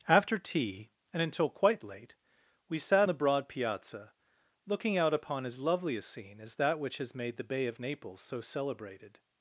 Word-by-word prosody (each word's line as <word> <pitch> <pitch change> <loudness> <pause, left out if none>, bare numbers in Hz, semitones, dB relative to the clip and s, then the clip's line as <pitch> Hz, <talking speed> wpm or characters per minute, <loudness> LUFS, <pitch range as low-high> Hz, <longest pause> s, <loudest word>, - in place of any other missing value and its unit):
After 205 +2 +7
tea, 110 - -3 0.2
and 165 - 0
until 160 -1 +2
quite 200 +8 +4
late, - - -15 0.5
we 160 -4 -3
sat 195 +5 +6
the 180 - +3
broad 140 -2 +2
piazza, 120 -5 -5 0.5
looking 205 0 0
out 160 -3 +4
upon 145 -3 -1
as 125 +1 -6
lovely 165 -2 +1
a - - -6
scene 105 0 -9
as 110 +1 -13
that 150 +3 +3
which 140 0 -4
has 130 -3 -6
made 120 -1 -5
the - - -5
Bay 130 -1 -1
of 115 +1 -6
Naples 125 -7 -7
so 125 -3 -7
celebrated. 115 -6 -7
140 Hz, 185 wpm, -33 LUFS, 120-165 Hz, 0.5 s, After